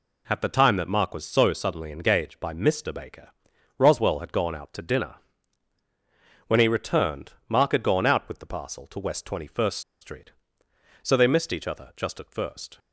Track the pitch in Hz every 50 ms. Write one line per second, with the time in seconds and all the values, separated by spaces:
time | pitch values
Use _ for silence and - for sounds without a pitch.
0 | _ _ _ _ _ - 110 - - 98 - 131 135 127 104 92 85 85 98 104
1 | 95 - - 80 - - - 135 127 98 82 - - 101 78 80 80 78 76 78
2 | 85 110 104 90 78 71 - _ - 82 82 82 101 143 151 - - 80 76 78
3 | 69 - - - - - _ _ _ _ _ _ _ _ _ _ 127 147 151 117
4 | 113 95 78 73 85 - - 98 87 85 82 76 73 _ - - 87 87 127 131
5 | - - - - _ _ _ _ _ _ _ _ _ _ _ _ _ _ _ _
6 | _ _ _ _ _ _ _ _ _ _ 113 117 117 113 117 113 - - - 156
7 | 107 80 73 69 - - - _ _ _ 113 120 139 135 - 127 104 113 95 92
8 | 101 131 139 113 - - - _ - - - 82 71 71 - 62 67 - - 101
9 | 92 92 87 - - - 98 85 78 71 _ - 113 101 - - - _ _ _
10 | - - 76 - - - _ _ _ _ _ _ _ _ _ _ _ _ _ _
11 | _ - 139 123 123 123 143 165 - - 92 78 - 87 78 - 67 67 _ -
12 | - 85 - - 76 _ _ - 98 73 - - - - - _ _ _